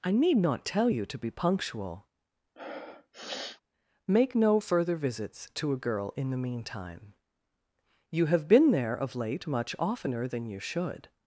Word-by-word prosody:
I 180 - 0
need 285 - +5
not 170 -8 +1
tell 220 +6 +2
you 225 - +1
to - - -9
be 115 - -5
punctual. 110 - -3 2.0
'Make 245 +6 +4
no 215 -2 +5
further 175 -4 +1
visits 120 -9 -6
to 150 -2 -2
a 135 - 0
girl 105 -5 -4
in 135 -2 -3
the 130 - -3
meantime. 110 -6 -8 1.0
You 170 +1 +2
have 160 -1 +2
been 270 - +9
there, 120 - 0
of 135 0 -5
late, 120 +6 -5
much 120 -5 -2
oftener 130 - -2
than 120 -2 -6
you 100 -3 -9
should. 170 - -5
135 Hz, 155 wpm, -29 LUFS, 115-190 Hz, 2.0 s, been